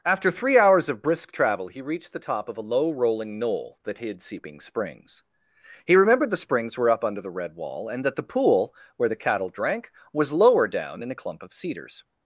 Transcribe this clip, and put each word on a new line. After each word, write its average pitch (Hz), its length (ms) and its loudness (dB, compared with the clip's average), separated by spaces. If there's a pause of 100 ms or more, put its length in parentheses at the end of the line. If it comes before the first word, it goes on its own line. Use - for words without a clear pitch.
After 185 280 2
three 262 260 2
hours 196 320 6
of 113 140 -6
brisk 160 280 -2
travel 104 360 0
he 90 120 -14
reached 151 320 -8
the - 160 -12
top 113 220 -4
of 104 80 -10
a 107 100 -10
low 135 240 0
rolling 113 460 -2
knoll 101 460 -4
that 104 160 -8
hid 104 200 -8
Seeping 78 400 -12
Springs. - 640 -6 (600)
He 175 100 6
remembered 220 360 4
the 185 60 -2
springs 117 380 -2
were 120 140 2
up 113 140 2
under 104 180 -4
the 95 80 -10
red 85 260 -8
wall, 80 320 -8
and 123 160 -8
that 135 120 0
the 156 80 -6
pool 131 500 2 (220)
where 117 140 0
the 110 60 -2
cattle 98 340 -2
drank 151 420 -6 (220)
was 147 180 0
lower 180 360 6
down 85 340 -6
in 123 100 -10
a 123 40 -8
clump 87 280 -12
of 92 100 -18
cedars. 85 520 -10 (220)